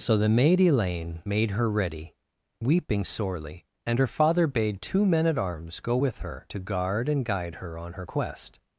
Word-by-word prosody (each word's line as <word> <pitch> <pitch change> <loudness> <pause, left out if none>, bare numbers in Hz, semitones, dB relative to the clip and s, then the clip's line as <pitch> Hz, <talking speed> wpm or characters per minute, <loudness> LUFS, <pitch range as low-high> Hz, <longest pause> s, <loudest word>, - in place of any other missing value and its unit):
So 110 - +4
the 105 +1 +3
maid 140 +11 +5
Elaine 90 - +2
made 105 +2 +1
her 110 +3 0
ready, 85 -6 -3 0.5
weeping 120 - +1
sorely, 90 -5 -3 0.2
and 120 +2 0
her 135 - +4
father 165 +4 +3
bade 110 -7 -1
two 195 - +1
men 165 -4 +3
at 160 -3 +2
arms 85 -4 -4
go 120 +1 0
with 130 -2 0
her - - -9
to 100 - -6
guard 95 +6 -2
and 140 -4 +1
guide 90 -6 -3
her 85 -2 -9
on 85 +1 -9
her 95 -1 -8
quest. - - -5
105 Hz, 190 wpm, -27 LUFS, 90-135 Hz, 0.5 s, maid